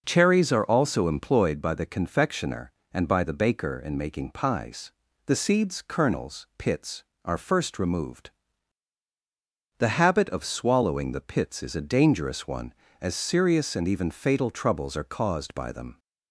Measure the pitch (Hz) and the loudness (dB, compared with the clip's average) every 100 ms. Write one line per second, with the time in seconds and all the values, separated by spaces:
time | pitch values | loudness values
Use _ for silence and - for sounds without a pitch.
0 | - 170 175 185 160 120 - 117 143 117 | 2 4 6 6 4 2 4 2 2 2
1 | 85 76 - 127 90 76 80 80 85 - | 0 0 2 4 4 0 -4 -4 -4 -4
2 | 85 - 151 - 76 58 62 _ _ 92 | -2 0 0 -2 -6 -6 -12 _ _ -4
3 | 85 95 78 73 107 - 76 64 71 71 | 0 2 0 0 0 0 -4 -6 -4 -4
4 | 76 - 67 - 135 98 58 - - _ | -4 -6 -8 -4 -2 -2 -6 -14 -18 _
5 | _ _ - 135 - 208 202 - - - | _ _ -2 0 2 2 0 -6 -8 0
6 | 143 69 64 - - - 127 82 - - | 2 0 -6 -14 -20 -4 -2 -2 -6 -14
7 | _ _ - 85 - 185 - - 90 87 | _ _ -4 -4 0 0 0 -2 0 0
8 | 67 62 - _ _ _ _ _ _ _ | -4 -10 -20 _ _ _ _ _ _ _
9 | _ _ _ _ _ _ _ _ 117 123 | _ _ _ _ _ _ _ _ 0 4
10 | 175 185 190 - - - 117 127 101 71 | 4 4 0 -4 -6 -2 2 4 2 0
11 | 69 67 - - - - 64 78 73 127 | -4 -6 -4 -2 -2 -6 -8 -8 0 4
12 | 156 131 69 64 - 64 60 _ _ _ | 4 4 -2 -6 -6 -8 -8 _ _ _
13 | 90 - - 175 185 160 143 95 87 95 | -6 -4 0 2 4 2 0 -2 0 0
14 | 87 - 139 135 123 - 120 78 69 76 | -2 -2 0 2 0 0 0 0 -2 -6
15 | 73 - 107 80 71 - 62 58 62 58 | -8 -4 -2 -2 -6 -8 -8 -8 -12 -16
16 | _ _ _ | _ _ _